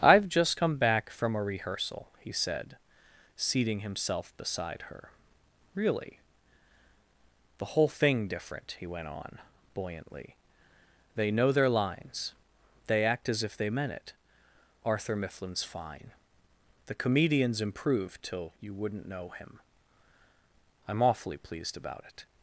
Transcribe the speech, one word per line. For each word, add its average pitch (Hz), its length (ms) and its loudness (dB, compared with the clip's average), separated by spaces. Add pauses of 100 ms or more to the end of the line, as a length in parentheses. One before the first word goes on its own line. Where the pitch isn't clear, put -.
'I've 202 240 10
just 170 300 2
come 160 220 2
back 113 340 2
from 117 240 0
a 107 80 0
rehearsal,' - 640 -6 (100)
he - 140 -10
said, - 460 -4 (580)
seating 113 460 0
himself 98 560 -4
beside - 520 -6
her. - 220 -16 (640)
'Really?' 190 460 0 (1400)
'The 101 60 -4
whole 151 240 4
thing 127 400 2
different,' - 500 -8
he 90 80 -8
went 85 220 -6
on, - 320 -10 (340)
buoyantly. 85 640 -8 (800)
'They 107 160 2
know 120 180 4
their 135 180 4
lines. 104 640 -2 (540)
They 107 160 4
act 117 260 2
as 113 140 0
if 104 140 -6
they 104 120 -2
meant 127 240 -2
it. - 200 -14 (720)
Arthur 110 320 0
Mifflin's 92 480 -6
fine. 78 500 -12 (720)
The - 80 -8
comedian's 131 680 4
improved 104 640 0
till 87 380 -6
you 101 120 -10
wouldn't 101 320 -6
know 90 260 -10
him. - 280 -16 (1300)
I'm 107 160 0
awfully 107 340 2
pleased - 400 -10
about 71 280 -10
it.' - 200 -20 (180)